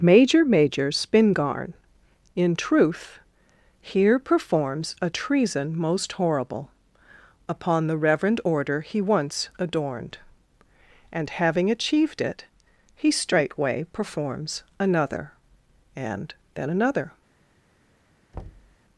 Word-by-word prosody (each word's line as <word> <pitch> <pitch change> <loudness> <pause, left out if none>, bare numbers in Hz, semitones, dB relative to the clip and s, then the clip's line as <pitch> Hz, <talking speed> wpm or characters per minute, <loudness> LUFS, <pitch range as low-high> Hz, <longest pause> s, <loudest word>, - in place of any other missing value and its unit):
Major 250 - +8
major 150 - +3
Spingarn, 185 -2 +2 0.6
in 175 -1 +2
truth, 315 - +1 0.6
here 205 +5 +3
performs 165 - -1
a 180 -2 -2
treason 165 - -1
most 170 +3 -1
horrible 155 -9 -2 0.8
upon 165 -3 -1
the 160 0 -1
reverend 160 +9 +2
order 150 -3 -1
he 210 +6 -3
once 195 -8 0
adorned, 155 -9 -5 0.9
and 160 -3 -5
having 175 +4 +1
achieved 305 +6 +1
it, - - -5 0.5
he 305 - +2
straightway 295 - 0
performs 155 - -6 0.2
another 170 -8 -1 0.6
and - - -8 0.2
then 130 - -6
another. 225 - -1
175 Hz, 90 wpm, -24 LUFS, 155-215 Hz, 0.9 s, Major